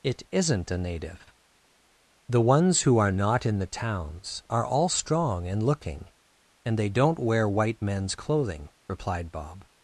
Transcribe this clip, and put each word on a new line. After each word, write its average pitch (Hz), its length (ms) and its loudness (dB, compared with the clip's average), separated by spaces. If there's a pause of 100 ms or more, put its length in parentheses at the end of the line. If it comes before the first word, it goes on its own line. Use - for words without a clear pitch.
"It 131 280 -4
isn't 160 400 0
a 90 80 -2
native. 85 520 -8 (960)
The 120 140 4
ones 151 400 4
who 127 160 6
are 104 140 4
not 101 340 0
in 107 140 0
the 95 80 -2
towns 90 840 -8
are 117 160 0
all 156 240 0
strong 139 560 -2
and 98 160 -2
looking 107 480 -2 (560)
and 113 120 0
they 104 120 0
don't 139 300 2
wear 113 300 2
white 107 320 0
men's 98 340 -2
clothing," 98 540 -4 (180)
replied 87 440 -6
Bob. 80 340 -12 (180)